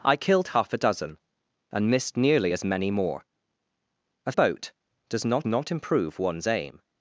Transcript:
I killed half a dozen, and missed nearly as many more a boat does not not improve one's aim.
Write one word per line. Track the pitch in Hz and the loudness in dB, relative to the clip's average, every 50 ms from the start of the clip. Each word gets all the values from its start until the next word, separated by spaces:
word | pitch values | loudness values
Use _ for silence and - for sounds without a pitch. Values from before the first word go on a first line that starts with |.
| - | 2
I | 135 143 | 2 0
killed | 143 - - 190 185 185 - | 2 4 2 4 4 2 2
half | - 120 107 - - | 0 0 0 0 -2
a | |
dozen, | 120 - 113 98 - 80 76 80 _ _ _ _ _ _ _ _ _ _ _ | 0 2 0 2 0 -6 -8 -8 _ _ _ _ _ _ _ _ _ _ _
and | - 104 104 110 | -2 0 2 2
missed | 123 131 - - _ | 2 0 0 -2 _
nearly | 123 127 143 156 135 95 87 | 0 2 4 4 2 2 0
as | 87 90 - | -2 -2 -2
many | 98 98 95 95 98 | -2 -2 0 -2 -2
more | 101 101 95 85 69 71 - _ _ _ _ _ _ _ _ _ _ _ _ _ _ _ _ _ _ _ _ | -2 -2 -2 -2 -4 -8 -12 _ _ _ _ _ _ _ _ _ _ _ _ _ _ _ _ _ _ _ _
a | 131 | -2
boat | 135 - 151 98 80 - - - _ _ _ _ _ _ _ _ | 2 2 2 2 0 -4 -10 -18 _ _ _ _ _ _ _ _
does | - 110 - | -6 -4 0
not | 117 120 127 - | 0 0 0 0
not | 113 110 123 151 - | 0 -2 -2 -2 -4
improve | 175 156 - - 170 131 90 78 - | -6 -6 -2 0 0 0 0 -2 -4
one's | - 95 90 85 82 - | -4 -4 -2 -2 -2 -2
aim. | 110 113 98 76 67 58 - _ _ _ _ | -2 -2 -2 -4 -8 -14 -20 _ _ _ _